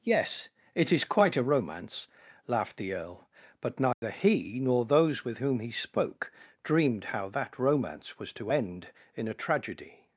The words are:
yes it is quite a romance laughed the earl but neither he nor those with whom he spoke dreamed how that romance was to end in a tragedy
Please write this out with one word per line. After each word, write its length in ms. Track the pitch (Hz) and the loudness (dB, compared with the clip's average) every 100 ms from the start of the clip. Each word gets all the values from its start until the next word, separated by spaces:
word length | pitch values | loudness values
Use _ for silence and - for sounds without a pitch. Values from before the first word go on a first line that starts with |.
yes 460 | - 202 98 - - _ _ | 2 0 0 -8 -14 _ _
it 180 | - 165 | 0 2
is 120 | 160 | 2
quite 340 | - - 196 - | 4 4 4 4
a 60 | |
romance 640 | 123 143 80 82 - - - - - - - | 2 2 0 -8 -10 -14 -16 -20 -20 -18 -4
laughed 300 | 117 98 - | -2 -2 -6
the 140 | 95 | -6
earl 380 | 92 85 87 _ _ - _ | -4 -6 -14 _ _ -20 _
but 180 | 127 - | -8 0
neither 300 | 127 - 110 | 0 0 -6
he 500 | - 196 180 85 120 | 2 4 4 0 -2
nor 240 | 131 123 | 2 2
those 400 | 113 147 165 131 | 4 4 4 0
with 140 | 120 113 | -6 -2
whom 220 | 139 127 | -2 0
he 100 | 117 | -2
spoke 640 | - - 110 - - - - - _ | -6 -2 0 0 -4 -12 -12 -20 _
dreamed 420 | - 156 147 107 | 0 2 4 0
how 220 | 92 107 98 | -4 -6 -4
that 320 | 123 123 - | -6 -6 0
romance 580 | 127 147 92 76 - - | 2 2 0 -8 -16 -12
was 140 | 101 | -12
to 180 | - 104 | -8 -2
end 400 | 139 98 90 87 _ - - | 0 -2 -8 -14 _ -16 -8
in 120 | 110 | -6
a 60 | |
tragedy 720 | 107 - 151 - 73 73 - _ | -6 -2 -2 -2 -12 -16 -20 _